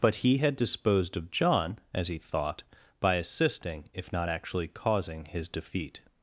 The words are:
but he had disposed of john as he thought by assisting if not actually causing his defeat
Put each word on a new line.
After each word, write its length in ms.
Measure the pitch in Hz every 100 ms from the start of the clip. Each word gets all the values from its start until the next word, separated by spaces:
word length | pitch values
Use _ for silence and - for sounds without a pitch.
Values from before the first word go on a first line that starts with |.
but 140 | 113
he 240 | - 127 131
had 160 | 147
disposed 600 | 139 117 - 110 98 90
of 160 | - 82
john 480 | - 170 123 82 110 _
as 160 | - 87
he 80 | 80
thought 460 | - 80 76 - - - _ _
by 160 | 98
assisting 760 | 90 85 - 160 - 90 78 73
if 180 | - -
not 180 | 90 85
actually 420 | 82 - 92 82
causing 560 | - 113 104 87 80
his 240 | 80 87 80
defeat 520 | 85 - 95 78 - _ _